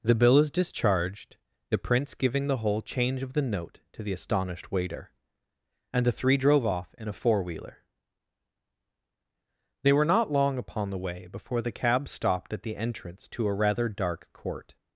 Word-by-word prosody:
The 120 +1 +5
bill 120 +4 +7
is 150 0 +4
discharged, 105 - 0 0.3
the - - +2
Prince 125 +3 0
giving 140 +2 0
the 135 -2 +1
whole 105 -2 0
change 130 +2 -1
of 130 -1 -6
the 150 - +2
note 100 - -4
to - - -10
the 105 -2 -3
astonished 95 -2 -3
waiter; 90 -2 -4 0.8
and 125 0 +2
the - - +6
three 130 +3 +3
drove 140 -1 +5
off 90 -5 -2
in 110 - -9
a 105 - -3
four 105 -3 +2
wheeler. 85 -3 -10 2.0
They 140 0 +7
were 150 +2 +4
not 215 0 +4
long 140 -1 +2
upon 105 -4 -4
the 95 - -4
way 90 -1 -6
before 120 +6 -4
the 120 +1 -3
cab 125 +4 +1
stopped 90 0 -1
at 110 - -5
the 110 -2 -5
entrance 105 -5 -6
to 115 - -3
a 100 - +1
rather 105 +3 +1
dark 90 -5 -4
court. - - -8
115 Hz, 180 wpm, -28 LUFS, 100-130 Hz, 2.0 s, bill